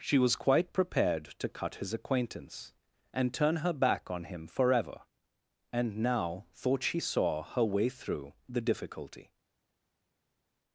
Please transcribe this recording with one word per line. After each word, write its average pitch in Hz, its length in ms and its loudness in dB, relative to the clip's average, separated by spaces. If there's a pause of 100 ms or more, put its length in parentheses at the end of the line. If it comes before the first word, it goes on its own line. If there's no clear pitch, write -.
She - 140 2
was 127 180 6
quite 143 380 2
prepared 90 520 2 (120)
to - 100 -4
cut - 280 -6
his 92 180 -4
acquaintance, 113 800 -4 (400)
and 127 180 0
turn 151 260 2
her 160 140 0
back 127 380 0
on 87 140 -4
him 82 240 -8
forever, 123 540 2 (720)
and 120 260 -2
now 107 560 0
thought 127 280 0
she - 180 -2
saw 82 440 0
her - 200 0
way 104 240 2
through 78 460 -6 (160)
the 123 120 -2
difficulty. 90 720 -4 (1400)